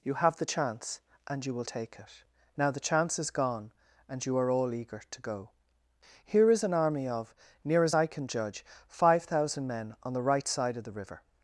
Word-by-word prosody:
'You 140 - -3
have 165 -1 +4
the 160 - -2
chance 135 -8 -3 0.3
and 140 -1 -5
you 135 - -3
will 120 0 -5
take 115 -1 -8
it. - - -20 0.3
Now 145 0 +3
the 140 - -7
chance 160 +3 +2
is 160 -1 -2
gone 120 -6 -2 0.4
and 130 -1 -6
you 130 -1 -1
are 125 0 +2
all 125 -1 +1
eager 115 -2 -9
to 130 - -11
go. 105 -5 -8 0.7
Here 215 +2 +6
is 225 -1 +4
an 205 -4 0
army 155 -5 +1
of, 115 -2 -5 0.3
near 165 +3 +4
as 165 0 +3
I 160 0 +5
can 145 -4 -8
judge, 110 -5 -5 0.2
five 170 0 +5
thousand 150 -4 -1
men 115 -2 -7
on 125 - -6
the 125 -1 -2
right 140 +1 +2
side 125 -4 0
of 115 - -9
the 110 - -11
river. 100 -2 -12
130 Hz, 215 wpm, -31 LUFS, 120-155 Hz, 0.7 s, Here